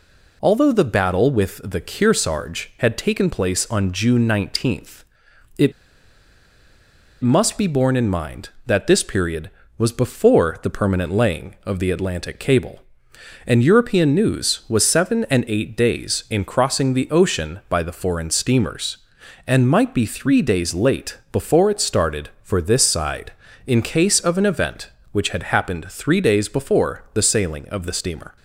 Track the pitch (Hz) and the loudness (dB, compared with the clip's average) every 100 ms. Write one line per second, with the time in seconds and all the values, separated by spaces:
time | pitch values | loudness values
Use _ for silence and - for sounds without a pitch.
0 | _ _ _ _ 165 220 294 220 135 101 | _ _ _ _ 0 4 4 4 2 2
1 | 92 90 131 120 95 - 104 92 - - | 2 2 2 2 0 -4 -8 -8 -8 0
2 | 214 - - 78 - 85 - - 120 110 | 2 2 -2 -4 -6 -10 -12 -2 -2 0
3 | - 220 175 - 92 - - 107 98 92 | -4 0 -2 0 -2 -2 -2 -2 -2 0
4 | 117 120 117 104 92 - 135 90 - - | 2 2 2 0 -2 -4 -2 -4 -8 -20
5 | _ _ _ _ _ - 143 - _ _ | _ _ _ _ _ 0 0 0 _ _
6 | _ _ _ _ _ _ _ _ _ _ | _ _ _ _ _ _ _ _ _ _
7 | _ _ 123 156 226 - 196 135 131 127 | _ _ 2 2 2 -2 -2 2 2 2
8 | 113 90 78 62 - - - 101 - 196 | 0 -2 -6 -12 -18 -16 -2 0 4 2
9 | - 101 87 80 85 - - - 113 - | 2 -2 -2 -4 -10 -20 -20 -4 -2 -2
10 | 123 - 226 233 85 82 101 - 101 92 | -6 2 4 4 2 -2 -8 -2 0 0
11 | 85 98 117 78 80 - - 95 92 85 | 0 0 0 -2 -10 -12 -8 -4 -2 -2
12 | 92 90 - - - 127 - - - - | -4 -6 -8 -8 0 0 0 -16 -20 -20
13 | _ - - - - 120 127 226 233 185 | _ -20 -20 -16 2 4 6 4 4 2
14 | 151 156 208 - - - - 110 - 160 | 2 2 0 -2 -4 -6 -2 0 2 0
15 | 180 226 220 131 - 104 80 107 117 82 | 0 -2 0 0 0 -4 -6 0 0 0
16 | - - - 110 90 - 131 - 135 131 | -6 -8 -4 -4 -2 0 0 0 0 0
17 | - 156 185 - 78 92 - 87 82 - | 0 2 2 0 -6 -10 -4 -4 -4 -4
18 | 92 85 80 - - 127 90 - - - | -4 -4 -4 -4 0 0 0 -4 -10 -10
19 | _ _ - - - 131 123 175 254 127 | _ _ -20 -16 0 2 4 2 2 -2
20 | 107 - 262 269 160 92 85 85 127 90 | -4 -4 0 2 2 0 -2 0 0 0
21 | - - _ 101 - 156 208 208 - 107 | -6 -18 _ -6 2 2 2 0 -2 0
22 | 82 76 73 - - 95 85 127 - 82 | 0 -4 -12 -20 -4 -2 2 2 2 0
23 | 73 65 - - - - - 120 - 160 | -6 -8 -14 -20 -20 -18 -2 0 0 0
24 | 190 - 175 170 202 151 78 57 - _ | 2 0 0 0 -2 0 -4 -6 -20 _
25 | - 104 - 92 - 110 - 85 87 - | -6 -4 -4 -6 2 0 2 -8 -8 -8
26 | - 190 180 104 107 139 - 147 82 64 | 0 2 4 2 0 -6 0 2 2 -4
27 | - 107 - 113 90 76 - 101 87 - | -6 -2 0 0 -2 -6 -8 -8 -6 -6
28 | 90 80 - _ | -8 -8 -14 _